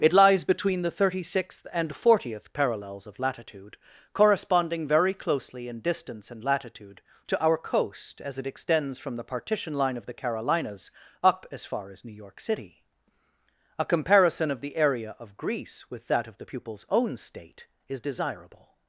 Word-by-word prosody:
It 155 - +6
lies 195 -1 +8
between 185 -1 +1
the 170 - 0
thirty 185 -1 0
sixth 185 +2 +1
and 165 -3 -2
fortieth 135 - +2
parallels 105 -8 -2
of 105 +1 -16
latitude, 115 -6 -6 0.4
corresponding 175 -6 +4
very 160 +6 +4
closely 125 -8 -3
in 115 -1 -9
distance 120 -10 -1
and 115 -2 -13
latitude 120 -7 -4 0.3
to - - -1
our 160 0 +4
coast 160 - -2
as 135 -1 -2
it 135 - -6
extends 140 -2 0
from 135 -5 -7
the 120 - -8
partition 155 - -3
line 135 -3 0
of 115 - -10
the 125 - -9
Carolinas 115 - -2 0.3
up - - +4
as - - -1
far 100 -1 -7
as 95 +2 -9
New 110 -3 -13
York 105 -2 -17
City. 220 -1 -2 0.9
A - - -1
comparison 170 -2 +5
of 135 -4 -5
the 145 +2 -8
area 130 -8 +1
of 105 -4 -16
Greece - - -3
with - - -12
that 115 - 0
of 110 - -18
the - - -13
pupil's 110 -6 -9
own 240 0 +1
State 475 0 -4 0.2
is 135 -2 -6
desirable. 140 -1 -5
140 Hz, 170 wpm, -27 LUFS, 115-170 Hz, 0.9 s, lies